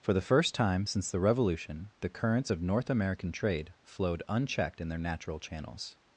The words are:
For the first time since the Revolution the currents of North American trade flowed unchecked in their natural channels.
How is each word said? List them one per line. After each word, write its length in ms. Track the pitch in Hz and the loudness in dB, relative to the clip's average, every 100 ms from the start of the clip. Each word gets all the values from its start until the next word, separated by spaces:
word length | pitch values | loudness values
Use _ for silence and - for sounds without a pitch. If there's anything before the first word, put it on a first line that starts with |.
For 120 | - | 4
the 80 | 95 | 2
first 340 | - 135 175 | 6 4 4
time 320 | - 107 92 104 | 2 2 2 0
since 260 | 104 - | -2 -2
the 80 | 92 | 2
Revolution 680 | 98 123 107 80 - 78 101 _ | 4 4 2 0 -4 -10 -12 _
the 80 | - | -8
currents 440 | - 113 117 - | -2 0 0 0
of 120 | 87 | -2
North 260 | 87 107 127 | 2 0 2
American 440 | 123 95 92 87 | 0 0 -2 -4
trade 400 | - 110 80 78 - | -2 0 0 -4 -14
flowed 400 | - - 90 85 - | -20 -2 0 0 -2
unchecked 520 | 110 139 - 82 - | -2 0 -2 -2 -4
in 80 | 82 | -6
their 80 | 82 | -2
natural 440 | 85 80 - 78 | -2 -4 -6 -8
channels. 560 | - 80 - - - - _ | -8 -10 -10 -12 -14 -16 _